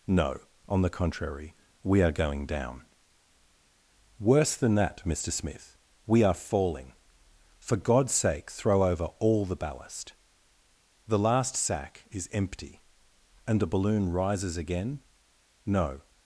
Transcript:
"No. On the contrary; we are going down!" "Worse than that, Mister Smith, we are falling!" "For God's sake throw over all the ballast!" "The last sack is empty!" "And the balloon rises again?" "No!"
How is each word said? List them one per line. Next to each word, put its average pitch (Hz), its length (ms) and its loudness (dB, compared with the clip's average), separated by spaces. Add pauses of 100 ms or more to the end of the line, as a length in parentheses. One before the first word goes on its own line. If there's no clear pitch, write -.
"No. 78 320 2 (280)
On 95 140 2
the 92 80 2
contrary; 78 640 -6 (280)
we 98 180 4
are 85 100 4
going 73 360 -2
down!" 65 400 -8 (1300)
"Worse 131 360 4
than 117 180 2
that, 104 320 0
Mister 80 240 -2
Smith, - 480 -10 (300)
we 113 160 6
are 95 100 4
falling!" 82 600 -2 (680)
"For - 160 -2
God's 120 380 2
sake - 360 0
throw 98 340 2
over 87 220 2 (140)
all 110 260 2
the 90 160 -6
ballast!" - 540 -10 (920)
"The 107 140 0
last 120 360 0
sack - 540 -6
is 95 220 -10
empty!" 92 500 -6 (680)
"And 110 120 0
the 95 100 0
balloon 98 420 0
rises 92 460 -2
again?" 90 460 -6 (640)
"No!" 82 340 -2 (240)